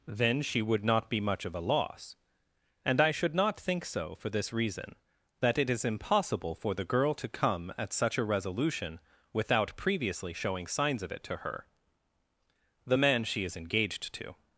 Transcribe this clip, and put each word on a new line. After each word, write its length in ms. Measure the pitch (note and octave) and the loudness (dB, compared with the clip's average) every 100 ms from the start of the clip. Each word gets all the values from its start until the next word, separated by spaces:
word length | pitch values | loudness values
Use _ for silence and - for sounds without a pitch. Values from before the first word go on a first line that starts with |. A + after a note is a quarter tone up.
| - | -8
"Then 340 | G#2 A#2 C3 | 2 2 2
she 200 | - B2 | 0 0
would 220 | A2 G#2+ | 2 2
not 260 | G#2+ A2+ - | 4 4 2
be 100 | A2 | -2
much 260 | G#2 F#2+ | 0 -2
of 80 | F#2 | -4
a 60 | F2 | -4
loss." 560 | F2 D3 - - - - _ _ _ _ _ _ | 0 0 0 -6 -16 -20 _ _ _ _ _ _
"And 160 | C3 C3 | 0 4
I 120 | D#3 | 4
should 240 | D3 E3 | 4 0
not 240 | D#3+ G#3 - | 2 0 0
think 260 | - F3+ | -4 -4
so 300 | - - E2 | -2 -4 -4
for 140 | E2+ A2 | -6 -2
this 220 | G#2 - | -2 0
reason, 440 | A#2 A2+ F#2 - - _ _ _ _ | 0 -2 -2 -10 -14 _ _ _ _
that 160 | B2 A#2+ | 2 4
it 120 | B2+ | 2
is 160 | A#2+ | 2
impossible 720 | A#2+ A2 - G#3 - - E2 | 0 -2 2 2 2 -2 -2
for 180 | E2 A2 | -4 -2
the 120 | F#2+ | -2
girl 280 | F#2 B2+ D3 | 0 2 2
to 140 | D3+ A2+ | -2 -6
come 460 | - C3 F2+ F2 - | 0 0 0 -4 -6
at 160 | G#2+ | -4
such 240 | - A#2 - | 0 0 0
a 60 | |
resolution 760 | G#2+ G2+ F#2+ F#2 D#3 - E2+ E2 _ _ _ | 2 2 0 -2 -2 -2 -8 -10 _ _ _
without 420 | A2 - A#2 G#2 - | -2 4 4 2 -2
previously 560 | F#3+ G3 A2 - F2+ | -2 0 -2 -2 -6
showing 340 | E2+ G#2+ F#2 F2+ | -4 -2 -2 -4
signs 360 | - D3 B2 | -2 0 0
of 80 | F2+ | -4
it 120 | F2 | -8
to 120 | - F2 | -6 -6
her... 300 | - - - _ _ _ _ _ _ _ _ _ _ _ | -4 -8 -12 _ _ _ _ _ _ _ _ _ _ _
the 120 | - | 0
man 280 | B2+ C#3 B2 | 4 4 4
she 200 | A2 - | 0 -2
is 140 | F#2 F2 | -4 -6
engaged 560 | E2 A2 G#2+ - - | -2 0 0 -4 -10
to. 220 | - - - _ | -10 -12 -12 _